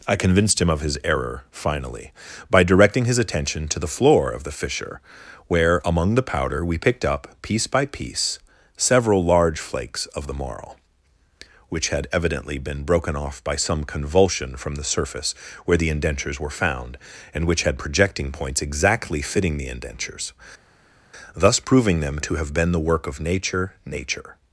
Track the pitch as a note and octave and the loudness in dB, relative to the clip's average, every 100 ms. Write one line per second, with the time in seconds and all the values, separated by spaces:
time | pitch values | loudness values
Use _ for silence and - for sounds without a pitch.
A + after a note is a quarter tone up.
0 | - G2+ F#2 F#2 G#2 - E2+ D#2 D2+ D2 | 0 2 6 6 4 2 2 2 -2 -4
1 | E2 D2 B1 C2 - - - D2 B1+ A#1 | -2 -2 -2 -10 -16 -6 -4 -4 -6 -12
2 | - - - - - F#2+ F2+ F#2+ G#2 C3 | -16 -20 -20 -20 4 6 8 8 8 6
3 | A#2+ B2 A2+ D#2+ C#2+ D#2 D#2 - - - | 0 0 0 -2 -4 -6 -6 -6 -6 4
4 | C3 B2+ C2 A#1 C#2 - C#2 - - - | 6 6 4 -6 -10 -8 -8 -8 -10 -16
5 | _ - - - _ F2 E2 F2 - E2+ | _ -20 -20 -20 _ 2 4 4 2 0
6 | F2+ A#2 B2+ C#2 C2+ C#2 E2+ E2 - - | 2 2 0 -4 -2 -2 -2 0 0 0
7 | C#2 C#2+ - - - G#2+ - B2+ C#3+ - | -2 -4 -8 -18 -4 -4 0 -2 -2 -8
8 | A#1+ - - - _ _ _ - - B2+ | -10 -6 -6 -6 _ _ _ -6 2 4
9 | A2+ G2 E2+ F2 E2+ D2+ - B1+ B1 - | 4 4 6 4 4 0 -8 -8 -8 -10
10 | - - C#2+ C2+ C2 G#1 - - _ _ | -8 -8 -8 -8 -8 -10 -16 -20 _ _
11 | _ _ _ _ - _ _ E2 - D2 | _ _ _ _ -20 _ _ -6 -2 -4
12 | C#2+ F2 E2 D2 B1 D2 C#2+ C#2+ C#2+ E2+ | -2 -2 0 -2 -6 -8 -6 -8 0 0
13 | E2 D2 C#2 - - D2 - D#2+ C#2+ D2+ | 0 -4 -6 -8 -6 -4 -2 -2 -4 -6
14 | D2 F#2 F#2+ - B1+ B1+ D2 C#2+ C#2+ - | 2 4 4 2 -8 -8 -8 -8 -4 -4
15 | D2 B1+ - - - - - F2 D#2+ D2+ | -4 -6 -8 -8 -18 -10 0 2 2 0
16 | E2 D2 D#2 C#2+ C#2+ - F2 B1 B1 B1+ | -2 -4 -6 -8 -8 -2 -2 -2 -10 -14
17 | - - - - E2+ E2+ - C2+ D2+ D2 | -20 -20 -10 -2 0 0 0 -2 -4 0
18 | G2 - C2+ C#2 C2+ C#2+ C#2+ D2 F#2+ A#2 | 0 0 -8 -6 -6 -4 -4 2 2 2
19 | - D2+ C#2 G#2 F#2 D2 B1+ B1 B1 B1 | -2 -6 -2 -2 0 -2 -6 -10 -12 -10
20 | - - - _ - - _ _ _ _ | -12 -10 -14 _ -20 -20 _ _ _ _
21 | _ - - - F#2+ B2 - C3 A2 E2+ | _ -20 -16 4 4 4 4 4 6 0
22 | D2 D2 - D#2+ D2+ D2+ E2+ F2 D#2+ E2 | 0 -4 -6 -4 -2 0 0 0 2 0
23 | - D2+ D#2+ F#2 - F#2 F#2 _ - D2 | -2 -6 -4 -2 -2 -4 -6 _ -10 -10
24 | C2+ - - - _ | -6 -8 -10 -20 _